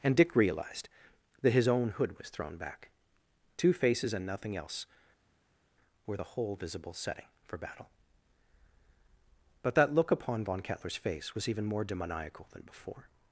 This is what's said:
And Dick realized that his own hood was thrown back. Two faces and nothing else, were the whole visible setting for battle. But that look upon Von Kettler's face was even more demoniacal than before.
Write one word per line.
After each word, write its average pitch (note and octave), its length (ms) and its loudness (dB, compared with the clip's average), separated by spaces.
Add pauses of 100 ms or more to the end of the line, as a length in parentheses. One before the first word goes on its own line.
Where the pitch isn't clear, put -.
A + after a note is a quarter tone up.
And C3+ 120 4
Dick E3 200 6
realized - 540 2 (520)
that A#2+ 120 6
his B2 140 6
own B2 220 2
hood F#2+ 280 -2
was - 120 -14
thrown D#2+ 280 -8
back. D#2 320 -12 (680)
Two F3+ 160 6
faces A#2+ 400 2
and F#2+ 120 -4
nothing G2+ 300 -6
else, D2+ 300 -8 (1200)
were G#2 100 -4
the F#2+ 200 -8
whole G#2 220 -2
visible E2+ 360 -8
setting - 340 -8 (200)
for - 100 -8
battle. - 320 -12 (1700)
But B2 140 -2
that D3 200 6
look D#3+ 160 4
upon A#2+ 320 0
Von F#2+ 160 -2
Kettler's - 380 -6
face D#2+ 360 -4
was A2 140 -4
even A2 180 0
more G#2+ 200 0
demoniacal E2+ 680 -6
than - 120 -18
before. - 460 -14 (220)